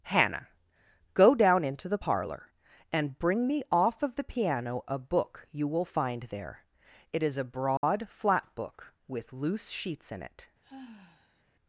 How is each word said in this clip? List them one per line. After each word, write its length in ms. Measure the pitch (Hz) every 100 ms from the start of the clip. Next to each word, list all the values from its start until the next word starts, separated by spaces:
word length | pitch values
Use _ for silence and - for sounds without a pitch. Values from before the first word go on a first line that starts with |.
"Hannah 440 | - 180 107 82 - _ _ _ _ _ _
Go 220 | - 202
down 280 | 254 196 180
into 240 | 147 139 180
the 120 | 202
parlor, 560 | 170 101 90 71 - _ _ - _
and 260 | 160 147 131
bring 300 | 170 208 247
me 160 | 294 -
off 320 | 175 202 -
of 120 | 277
the 80 | 233
piano 640 | 262 247 190 131 120 123 -
a 100 | 135
book 480 | 127 175 - - -
you 180 | 147 147
will 160 | 165
find 380 | 180 165 131 120
there. 420 | 117 101 82 - _ _ _ - _
It 100 | 160
is 140 | 156 135
a 80 |
broad 640 | 127 131 135 135 147 208 220
flat 460 | - 208 185 -
book, 380 | - 101 - - _ -
with 240 | 127 -
loose 380 | 131 147 208 -
sheets 420 | - 190 143 -
in 100 | 98
it." 280 | 69 - - _ _ 269 254 214 180 165 _ _ _ _